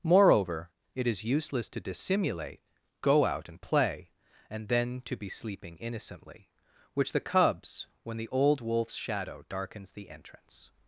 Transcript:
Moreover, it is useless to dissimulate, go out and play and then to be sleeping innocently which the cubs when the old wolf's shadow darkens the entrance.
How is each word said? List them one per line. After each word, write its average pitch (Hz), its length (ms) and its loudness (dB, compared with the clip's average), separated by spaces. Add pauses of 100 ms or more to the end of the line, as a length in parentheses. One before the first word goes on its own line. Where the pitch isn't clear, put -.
Moreover, 110 640 6 (260)
it 127 120 0
is 107 160 0
useless 127 460 -2
to - 100 -6
dissimulate, 95 800 -2 (400)
go 143 240 4
out 78 240 -2
and 82 140 -16
play 101 500 0 (380)
and 107 180 -8
then 120 380 0
to 123 100 -4
be 98 120 -8
sleeping 92 500 -8
innocently 85 720 -10 (460)
which 139 160 2
the 147 80 2
cubs - 680 2 (160)
when 113 120 -6
the 113 140 -6
old 139 320 2
wolf's 113 320 -2
shadow 85 560 -6
darkens 98 440 -6
the 101 180 -12
entrance. - 580 -18 (180)